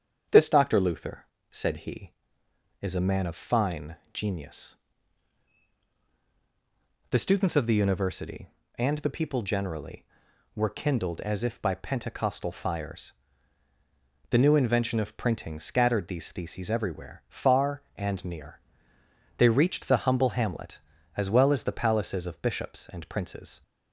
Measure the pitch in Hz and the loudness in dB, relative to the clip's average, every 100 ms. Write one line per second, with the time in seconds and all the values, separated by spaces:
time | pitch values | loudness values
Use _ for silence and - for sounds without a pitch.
0 | _ _ _ - 156 147 139 104 92 82 | _ _ _ 6 8 4 4 2 2 -2
1 | - - _ _ _ - - 78 - - | -8 -14 _ _ _ -2 -2 -2 -8 -10
2 | 95 _ _ _ _ _ _ _ 95 90 | -14 _ _ _ _ _ _ _ -4 0
3 | 92 95 90 82 - 117 101 80 76 80 | 2 0 -2 -6 0 0 2 -2 -8 -14
4 | _ - 104 87 69 - - - _ _ | _ -6 -4 -4 -8 -10 -12 -14 _ _
5 | _ _ _ _ _ _ _ _ _ _ | _ _ _ _ _ _ _ _ _ _
6 | _ _ _ _ _ _ _ _ _ _ | _ _ _ _ _ _ _ _ _ _
7 | _ 120 - 196 185 147 117 107 101 95 | _ -2 2 2 4 2 2 2 2 2
8 | 95 - 80 92 87 _ _ - 127 147 | -2 -4 -8 -10 -16 _ _ -4 -2 0
9 | 147 - 156 131 101 101 98 80 73 - | -4 -4 -4 -2 -2 -2 -2 -6 -8 -14
10 | _ _ _ _ _ 107 107 - 151 131 | _ _ _ _ _ -2 -2 0 -2 0
11 | 113 85 - 104 120 - 104 - - 127 | -2 -4 -4 -2 -2 -2 -2 -2 -4 -4
12 | 117 - 107 - 90 - 92 82 76 80 | -4 -2 -4 -2 -6 -4 -4 -4 -6 -8
13 | - _ _ _ _ _ _ _ _ _ | -10 _ _ _ _ _ _ _ _ _
14 | _ _ _ 117 139 151 120 120 117 113 | _ _ _ 4 6 4 4 0 0 -2
15 | 104 - 120 113 - 76 - - 123 113 | -2 -2 -2 -2 -4 -6 -2 2 2 2
16 | 87 87 - - 85 - 90 113 104 73 | -2 -6 -4 -6 -6 -6 -2 0 -2 -6
17 | 69 - _ - 131 127 143 143 _ - | -14 -18 _ 0 4 4 2 -4 _ -6
18 | 101 98 90 82 73 - _ _ _ _ | -4 -2 -4 -8 -10 -18 _ _ _ _
19 | _ _ _ - 120 113 175 - - 127 | _ _ _ 4 4 6 2 0 0 2
20 | - 131 127 123 107 85 - - _ _ | 2 2 2 2 -2 -4 -12 -16 _ _
21 | _ - 95 113 139 143 - - 117 110 | _ -4 2 4 6 4 0 0 0 2
22 | 101 92 85 - 120 - - - - 87 | 0 -2 -4 -2 -4 -4 -8 -8 -8 -10
23 | - - 90 - - - _ _ _ | -6 -6 -6 -8 -10 -10 _ _ _